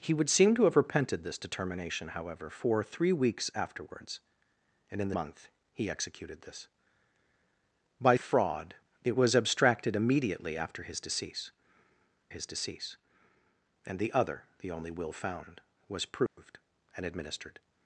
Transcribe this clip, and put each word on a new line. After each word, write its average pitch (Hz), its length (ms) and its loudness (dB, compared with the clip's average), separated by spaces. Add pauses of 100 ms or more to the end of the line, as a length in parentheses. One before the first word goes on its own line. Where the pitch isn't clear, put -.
He 160 120 2
would 151 160 2
seem 208 240 8
to 240 80 4
have 175 120 6
repented 131 480 4
this 82 140 -8
determination, 90 720 -6
however, 82 400 -8
for 110 340 2
three 175 300 0
weeks 127 400 0
afterwards, - 680 -8 (680)
and 101 100 -6
in 101 100 0
the 95 60 -2
month, 85 380 -4 (240)
he 107 160 -4
executed 80 540 -8
this. - 260 -16 (1300)
By 123 180 8
fraud, 87 600 2 (280)
it 120 140 0
was 123 180 6
abstracted 113 600 4
immediately 104 600 0
after 80 260 -6
his 80 160 -10
decease - 540 -8 (760)
his - 160 -12
decease, - 540 -10 (880)
and 92 140 -6
the 101 160 -2
other 85 300 0 (160)
the 95 100 -6
only 82 200 -6
will 82 220 -6
found 87 480 -8 (300)
was 92 160 -6
proved - 500 -4 (400)
and 90 80 -6
administered. 82 560 -10 (260)